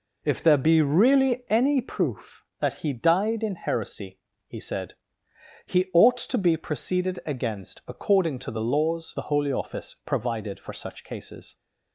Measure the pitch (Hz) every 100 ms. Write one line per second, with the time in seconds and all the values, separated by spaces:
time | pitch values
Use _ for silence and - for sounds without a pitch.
0 | _ _ 156 131 165 143 139 160 143 160
1 | 240 277 269 254 _ 220 269 285 277 -
2 | 156 107 - - _ _ 143 - 151 123
3 | 165 180 214 226 214 185 - 123 104 -
4 | 98 _ _ _ _ 110 - 101 92 -
5 | _ _ _ _ - - - 180 185 170
6 | 233 240 - 226 180 165 - 147 - 180
7 | 180 185 - 131 120 104 95 - - -
8 | - 196 165 131 - 110 113 147 156 165
9 | - - - 147 147 120 - 98 - -
10 | - 127 120 113 101 95 - - 98 -
11 | - 113 - 101 - - _ _ _